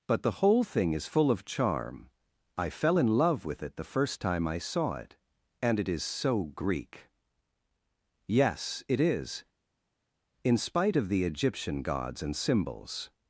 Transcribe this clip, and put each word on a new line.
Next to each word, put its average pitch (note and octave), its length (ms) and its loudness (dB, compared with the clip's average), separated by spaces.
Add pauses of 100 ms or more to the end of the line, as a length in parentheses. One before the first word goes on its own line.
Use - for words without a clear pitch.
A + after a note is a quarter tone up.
But A2 160 0
the A2 140 0
whole G#3+ 260 6
thing F#2 300 2
is D#2 140 -2
full D3+ 260 2
of G#2 140 0
charm. C2 640 -2 (480)
I F2 120 -2
fell E3+ 300 2
in C#3 100 4
love B2+ 380 2
with D2 160 -6
it - 140 -8
the - 80 -8
first - 380 -4
time F2 260 0
I D#2+ 100 -2
saw C3 360 -4
it. A#1+ 220 -12 (460)
And A#2 180 2
it F#2+ 100 -2
is E2 140 -2
so A#2+ 400 -2
Greek!" D2+ 680 -6 (1160)
"Yes, A2 600 0
it A#2+ 120 0
is, A#2+ 440 -2 (1000)
in B2 140 4
spite F#3 400 0
of G2 140 0
the F#2+ 140 2
Egyptian D#2+ 580 -2
gods C2 400 -4
and D2 120 -2
symbols." C#2 760 -2 (180)